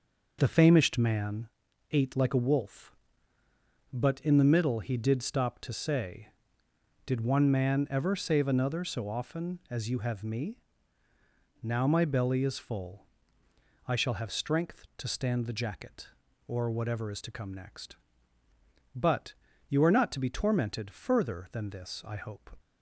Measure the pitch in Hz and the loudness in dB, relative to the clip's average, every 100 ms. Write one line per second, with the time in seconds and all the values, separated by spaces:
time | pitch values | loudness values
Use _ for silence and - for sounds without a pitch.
0 | _ _ _ - 117 - 165 170 - - | _ _ _ -2 2 8 8 8 6 0
1 | 117 110 104 107 113 _ _ _ _ 151 | 0 0 -2 -6 -10 _ _ _ _ 0
2 | 135 135 127 131 120 143 101 - - _ | 0 0 2 2 2 0 -2 -16 -20 _
3 | _ _ _ _ _ _ _ _ _ 127 | _ _ _ _ _ _ _ _ _ 0
4 | 139 135 156 143 139 165 165 113 101 123 | 0 0 4 6 8 6 2 -2 -4 -2
5 | 120 135 - 143 123 - - 113 - 139 | 2 2 0 -2 -2 -4 -10 -8 -4 -4
6 | 95 87 107 _ _ _ _ _ _ _ | -4 -10 -18 _ _ _ _ _ _ _
7 | - 123 113 135 143 135 135 139 143 135 | -4 -2 2 4 4 4 2 0 0 -2
8 | 165 196 - 151 139 127 131 165 180 - | -2 -2 0 2 2 2 0 -2 -6 -6
9 | 101 113 120 165 175 180 _ 120 107 123 | -4 -6 -6 -8 -6 -8 _ -6 -2 -2
10 | 117 104 110 113 175 240 _ _ _ _ | -2 -4 -4 -4 -6 -10 _ _ _ _
11 | _ _ _ _ _ _ 113 120 135 165 | _ _ _ _ _ _ -4 0 2 2
12 | 165 131 123 131 135 - - 107 90 95 | 2 2 2 0 -2 -4 -8 -6 -6 -14
13 | _ _ _ _ _ _ _ _ - 123 | _ _ _ _ _ _ _ _ -6 -2
14 | 127 104 110 - - 160 170 - - - | -2 -4 -4 -6 -2 -2 -2 -10 -20 -12
15 | - - 127 123 117 110 113 104 - - | -8 -4 0 0 -2 -4 -6 -6 -16 -18
16 | - _ _ _ - 120 120 113 117 113 | -20 _ _ _ -8 -4 -2 -2 -2 -4
17 | 110 101 - - 98 95 92 - - - | -6 -8 -10 -10 -10 -10 -14 -16 -18 -20
18 | _ _ _ _ _ _ _ _ _ 127 | _ _ _ _ _ _ _ _ _ -2
19 | 165 143 - - _ _ _ 139 160 220 | 0 0 -4 -20 _ _ _ 4 6 4
20 | 247 139 127 - 208 208 104 - 101 - | 2 -2 -4 -2 0 0 0 -6 -12 -12
21 | - 254 127 87 90 117 104 95 90 - | 0 0 0 -6 -10 -8 -8 -10 -14 -14
22 | 107 107 - 101 - - _ _ | -10 -10 -10 -14 -18 -20 _ _